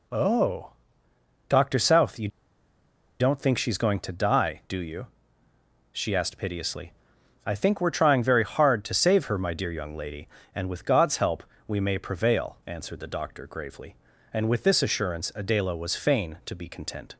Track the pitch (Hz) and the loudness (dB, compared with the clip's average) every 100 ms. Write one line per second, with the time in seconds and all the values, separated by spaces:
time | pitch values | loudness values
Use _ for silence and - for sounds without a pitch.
0 | _ 113 165 240 135 90 - _ _ _ | _ -2 0 2 0 -2 -10 _ _ _
1 | _ _ _ _ _ 135 135 127 - 165 | _ _ _ _ _ 2 4 0 6 6
2 | 123 - 110 _ _ _ _ _ _ _ | 4 -2 -8 _ _ _ _ _ _ _
3 | _ _ 127 139 139 123 - 98 110 98 | _ _ 0 2 0 0 0 0 2 2
4 | - 90 101 131 87 78 _ 95 82 82 | -4 -2 2 2 2 -4 _ -4 -4 -8
5 | 123 _ _ _ _ _ _ _ _ - | -12 _ _ _ _ _ _ _ _ -8
6 | - 95 85 - 92 87 80 82 82 _ | 0 0 -2 -4 -6 -4 -6 -8 -12 _
7 | _ _ _ _ - 101 196 208 175 - | _ _ _ _ -6 0 0 2 -2 4
8 | 156 131 120 120 107 - 147 117 - - | 4 6 4 4 2 4 4 4 -2 0
9 | 175 196 - 98 90 82 90 80 73 76 | 4 4 2 -2 -2 -2 -4 -4 -6 -8
10 | 76 73 73 - - - 95 90 - 135 | -8 -10 -14 -20 -10 -6 -4 -4 2 4
11 | 165 - 95 82 - _ - 104 98 95 | 4 2 0 -2 -8 _ -4 -2 0 -2
12 | - 90 117 107 52 - - 85 - 80 | -4 0 2 2 -2 -10 -10 -10 -8 -10
13 | 78 82 76 - 69 - 71 - 67 - | -8 -6 -6 -10 -10 -8 -10 -12 -16 -18
14 | _ _ _ 110 110 117 190 185 123 - | _ _ _ -2 0 2 2 2 0 0
15 | 95 85 - - 98 107 92 85 82 - | -2 -4 -8 -8 -2 0 0 -4 -6 -2
16 | - 127 82 80 - 87 87 - 76 80 | 0 0 -2 -10 -12 -10 -10 -10 -10 -10
17 | - | -14